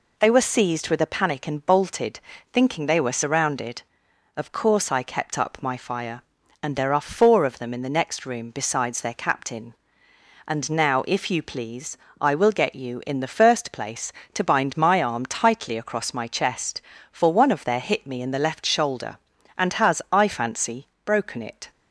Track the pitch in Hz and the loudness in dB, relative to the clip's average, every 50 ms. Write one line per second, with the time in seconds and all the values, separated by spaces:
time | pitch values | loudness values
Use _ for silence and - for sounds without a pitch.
0 | _ _ _ _ 214 220 233 254 240 - - 247 208 175 165 151 - - 165 147 | _ _ _ _ 4 6 6 4 4 4 2 2 2 2 2 -2 0 -2 0 0
1 | 160 - - - 196 175 143 135 - 160 151 147 _ - 185 190 190 180 - - | 0 -2 0 -2 0 -2 -2 -4 -4 -6 -6 -4 _ 4 4 4 4 0 -4 -6
2 | 127 107 - - _ - - - _ _ - 240 262 247 - 165 147 143 160 170 | -6 -6 -8 -12 _ -20 -20 -20 _ _ 2 2 2 2 0 -4 -2 0 2 2
3 | 139 120 131 - - 139 151 165 160 151 143 120 110 117 120 - _ _ _ _ | 2 0 0 -2 -2 0 2 2 2 0 0 -4 -8 -10 -12 -14 _ _ _ _
4 | _ _ _ _ _ _ _ 147 151 - - - - 220 214 202 - - 143 127 | _ _ _ _ _ _ _ -8 -8 -8 -8 0 2 4 4 4 2 0 -2 -2
5 | 127 - - 131 - - - - 120 - - - - 127 127 120 - - 123 120 | -4 -4 -6 -6 -6 -4 -4 -4 -4 -4 -4 -6 -6 -6 -6 -6 -8 -8 -8 -6
6 | 120 117 117 123 _ _ _ _ _ _ _ _ - 151 139 135 135 135 143 147 | -6 -8 -10 -12 _ _ _ _ _ _ _ _ -6 -4 -2 -2 0 2 0 0
7 | - - - - 233 233 233 202 151 131 - - 120 117 123 123 127 131 143 160 | -2 -6 4 6 8 8 8 6 4 2 -2 -4 -8 -8 -6 -6 -6 -2 0 0
8 | 165 - - - - 131 123 117 113 117 113 139 131 - - 139 123 123 120 - | 0 -2 -6 -10 -8 -8 -8 -8 -8 -10 -8 -6 -4 -2 0 0 -2 -2 -4 -6
9 | - 117 117 - - 175 170 - - - 127 113 113 117 - _ _ _ _ _ | -6 -6 -8 -4 -4 -4 -4 -4 -6 -10 -10 -10 -12 -14 -20 _ _ _ _ _
10 | _ _ _ _ _ _ _ - - - 156 151 139 - 156 160 156 147 135 131 | _ _ _ _ _ _ _ -20 -8 -4 -4 -4 -2 -2 0 2 2 2 2 0
11 | - - 180 190 - - 196 160 - - - 135 117 113 117 123 156 - - _ | 0 0 -2 -2 0 -2 -4 -4 -4 -6 -8 -8 -8 -8 -10 -12 -12 -14 -14 _
12 | - - - _ - 147 143 156 196 214 208 - 147 - - 127 131 123 120 120 | -20 -20 -8 _ 2 2 4 4 4 2 4 2 0 0 0 -8 -8 -8 -8 -8
13 | - - 143 135 131 - - - 220 233 240 - - - - - 110 107 117 - | -6 -4 -4 -4 -4 -6 4 6 6 6 6 4 -2 -10 -10 -8 -8 -8 -8 -10
14 | - - _ - - _ _ - 190 175 151 135 135 139 - 156 160 170 185 185 | -12 -12 _ -16 -20 _ _ -4 2 2 2 2 2 0 0 2 4 4 4 4
15 | 143 120 117 117 127 - - - - 226 226 - - - 117 113 113 - - 117 | 2 -2 -2 -4 -6 -6 -4 2 2 2 2 2 -4 -6 -6 -8 -6 -6 -8 -6
16 | - - - 127 117 117 - - 151 127 123 - - - - - _ - - - | -6 -6 -6 -6 -6 -6 -4 -2 -2 -2 -2 -4 -10 -10 -10 -12 _ -18 -20 -20
17 | - _ _ - 175 165 165 202 269 285 196 - - - 120 123 - - 208 - | -20 _ _ 2 2 4 6 6 4 4 4 0 0 -2 -2 -2 0 -2 -2 -2
18 | _ 139 131 123 123 131 131 135 147 160 - - - - - - 156 143 131 120 | _ -8 -6 -6 -4 -4 -2 0 0 -2 -2 -4 -4 -2 0 0 0 0 -2 -4
19 | - - - _ _ _ _ _ _ _ _ - 180 180 - - 226 196 160 - | -8 -10 -12 _ _ _ _ _ _ _ _ 0 0 0 2 2 2 2 2 0
20 | - _ - 196 208 202 - - 120 117 - - - - 117 127 - _ _ _ | -2 _ 4 4 4 2 2 -2 -4 -4 -2 -6 -6 -6 -6 -12 -14 _ _ _
21 | _ - 208 208 202 - - 120 110 - - _ - - _ _ _ _ | _ 0 0 0 0 -4 -10 -10 -10 -10 -14 _ -20 -20 _ _ _ _